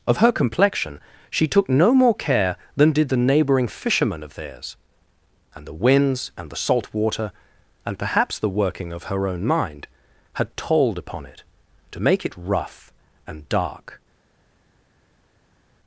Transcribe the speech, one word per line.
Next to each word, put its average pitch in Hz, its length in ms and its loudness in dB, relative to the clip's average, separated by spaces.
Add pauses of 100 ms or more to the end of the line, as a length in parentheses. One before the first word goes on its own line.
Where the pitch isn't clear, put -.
Of - 100 2
her 233 140 4
complexion 139 680 0 (300)
she - 180 0
took 196 220 2
no 156 240 6
more 254 220 6
care 101 420 0 (180)
than 151 160 4
did 147 180 2
the 131 80 2
neighbouring 135 500 4
fishermen 101 560 -2
of 76 100 -14
theirs, 67 420 -12 (800)
and 76 140 -14
the 78 120 -12
winds 135 560 2
and 85 140 -10
the - 60 -12
salt - 360 -2
water, 107 400 -2 (540)
and 104 140 -6
perhaps - 400 -2
the 107 100 -2
working 92 420 -2
of 85 140 -10
her 98 220 -2
own 92 180 -4
mind, 107 420 -2 (460)
had - 240 -4
told 135 400 0
upon 80 280 -10
it, - 180 -20 (480)
to - 80 -12
make 147 260 2
it - 120 -6
rough 87 560 -6 (360)
and 76 220 -14
dark. - 500 -4 (1900)